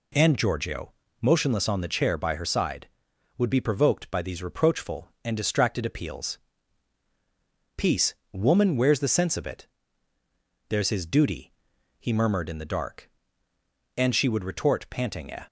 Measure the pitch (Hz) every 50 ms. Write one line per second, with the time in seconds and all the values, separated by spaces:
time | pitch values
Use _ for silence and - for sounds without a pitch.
0 | _ _ - 143 156 165 139 - - 101 82 73 - 78 73 64 - - _ _
1 | _ _ _ _ - 123 165 156 - 143 120 101 - - 104 95 87 85 - -
2 | 147 113 85 78 87 82 78 78 85 - - - 90 76 69 67 - _ _ _
3 | _ _ _ _ _ _ _ - 120 107 131 127 - 120 101 98 143 139 107 -
4 | - - - 90 87 92 90 85 90 87 - - - 165 160 - - - 80 76
5 | 95 _ _ _ _ 117 113 107 104 - - - 127 117 - 123 113 117 _ -
6 | 90 78 71 67 - - - _ _ _ _ _ _ _ _ _ _ _ _ _
7 | _ _ _ _ _ _ _ _ _ _ _ _ _ _ _ - - 190 123 90
8 | - - - _ _ _ - 95 101 127 170 202 208 196 156 117 123 143 151 131
9 | 143 135 - - 180 170 - - 73 67 - - - _ _ _ _ _ _ _
10 | _ _ _ _ _ _ _ _ _ _ _ _ _ _ 107 104 101 - 113 95
11 | 87 82 120 143 151 110 85 64 - _ _ _ _ _ _ _ _ _ _ _
12 | - 123 113 110 113 110 101 92 82 87 80 78 78 78 98 85 69 - - -
13 | - _ _ _ _ _ _ _ _ _ _ _ _ _ _ _ _ _ _ -
14 | 127 127 113 - - 127 110 107 92 92 - - - 147 123 - - - - -
15 | 127 107 - 87 69 69 67 - - -